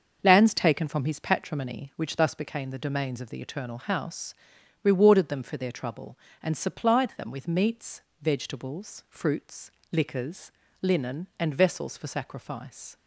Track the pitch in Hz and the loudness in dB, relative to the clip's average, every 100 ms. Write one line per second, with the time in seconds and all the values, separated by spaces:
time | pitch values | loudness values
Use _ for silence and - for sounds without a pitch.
0 | _ _ 196 185 220 - 170 147 151 151 | _ _ 8 8 8 6 2 2 0 -2
1 | 135 151 - 185 - 147 127 117 131 - | -2 -4 -2 -2 0 -6 -6 -10 -12 -6
2 | 160 - 156 - 151 147 131 131 143 143 | -6 0 0 0 -8 -8 -8 -6 -4 -4
3 | 135 120 123 131 127 - 123 117 - 175 | -4 -6 -10 -10 -8 -8 -8 -8 -4 -4
4 | 160 - - - _ _ _ _ 202 185 | -4 -10 -14 -16 _ _ _ _ 2 8
5 | 208 196 160 139 123 127 127 - 120 - | 8 8 4 -4 -6 -6 -6 -6 -8 -8
6 | - 123 _ _ 165 156 - - 226 240 | -14 -16 _ _ -4 -2 -2 0 2 4
7 | 262 - 113 135 147 170 214 226 - - | 2 -6 -10 -8 -2 2 2 0 -12 -14
8 | _ _ 151 139 - 123 131 156 214 - | _ _ 0 0 -2 -8 -8 -8 -12 -18
9 | _ - 160 143 _ - - _ _ 160 | _ -2 0 0 _ -18 -18 _ _ -2
10 | - 135 127 185 - _ _ _ 185 175 | 0 -4 -6 -10 -18 _ _ _ 0 0
11 | 123 143 185 - 165 139 180 - 135 - | 0 -6 -10 -4 -2 4 2 2 -8 -8
12 | 143 143 127 131 - 123 131 - - - | -8 -6 -8 -12 -10 -10 -10 -16 -18 -18